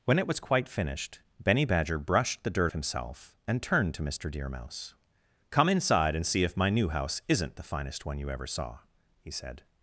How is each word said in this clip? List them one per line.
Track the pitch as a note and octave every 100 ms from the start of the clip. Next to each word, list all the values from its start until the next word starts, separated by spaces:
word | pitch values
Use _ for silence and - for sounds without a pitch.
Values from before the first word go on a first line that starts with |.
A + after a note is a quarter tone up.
When | - D#3
it | F3+
was | D#3+
quite | - B2+ B2
finished | - D#2 C2+ - - _ _
Benny | - A#2
Badger | C#3 F2 D#2 D#2+
brushed | D2+ F#2 B2+ -
the | A2+
dirt | F2+ E2+
himself | D#2 C#2+ - A#1+ B1+ - _ -
and | B2
turned | - E3+ F#2
to | -
Mister | D2+ - D#2
Deer | D2+ C#2
Mouse. | C2 A#1+ - - _ _ _ _ _ _
"Come | C#3+ E3
inside | F#3+ - G2 D#2 D#2
and | E2+
see | F#2+ F2
if | -
my | F#2+
new | A2 F#2
house | D#2 C#2 - -
isn't | C3+ C#2+ -
the | -
finest | D2 C#2 - D2
one | C#2+
you | C#2+
ever | C2 B1+
saw!" | - B1 A#1 _ _ _ _
he | -
said. | - B1+ B1 _ _